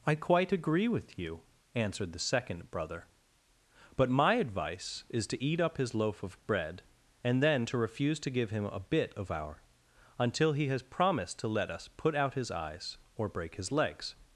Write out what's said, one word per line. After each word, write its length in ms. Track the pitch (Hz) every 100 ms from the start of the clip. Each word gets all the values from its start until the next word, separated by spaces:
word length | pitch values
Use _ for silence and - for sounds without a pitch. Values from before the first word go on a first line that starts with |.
| -
'I 80 |
quite 360 | 151 - 175 185
agree 360 | 196 156 160 233
with 320 | 220 - -
you,' 240 | 82 82 - _ _
answered 360 | 120 107 - 92
the 80 | 82
second 520 | - 127 - 87 -
brother, 360 | 87 80 85 - _ _ _ _ _ _ - - -
'but 140 | 127
my 260 | 131 160 240
advice 680 | 147 95 78 90 - - -
is 180 | 120 104
to 160 | -
eat 160 | 139 170
up 160 | 165 -
his 180 | 123
loaf 300 | 110 107 104
of 140 | 95 - -
bread, 360 | 101 78 92 - _ _ _
and 220 | 123 127
then 240 | 151 143
to 140 | 117 123
refuse 400 | 110 - 143 156
to 100 | 139
give 220 | 123 113
him 140 | 110
a 140 | 101 98
bit 320 | 95 160 107
of 160 | - 95
our 320 | 80 76 - - _ _ - - -
until 340 | 120 - 156
he 140 | 143 143
has 160 | 131
promised 560 | - - 185 151 87 -
to 80 | 117
let 240 | 110 87
us 180 | 82 -
put 260 | - 156
out 200 | 147 139
his 160 | 135 117
eyes 480 | 87 78 78 - - -
or 120 | - 104
break 280 | 98 82
his 160 | - 92
legs. 440 | 143 117 76 - - -